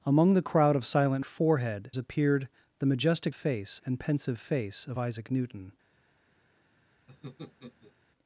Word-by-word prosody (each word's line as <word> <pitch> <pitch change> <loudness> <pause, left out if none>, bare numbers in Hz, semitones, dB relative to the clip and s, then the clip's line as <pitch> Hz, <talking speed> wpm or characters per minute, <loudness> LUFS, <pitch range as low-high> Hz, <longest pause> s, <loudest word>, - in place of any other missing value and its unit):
Among 155 +7 +6
the 185 - +5
crowd 150 -4 +4
of 140 - 0
silent 135 +2 +2
forehead 120 - -1
appeared 140 +1 0 0.3
the 140 - -2
majestic 155 +4 +2
face 115 -10 -4
and 125 -1 -4
pensive 140 -5 -2
face 115 -9 -4
of 125 0 -7
Isaac 120 -2 -5
Newton. 120 -7 -4
135 Hz, 115 wpm, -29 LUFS, 120-150 Hz, 0.3 s, Among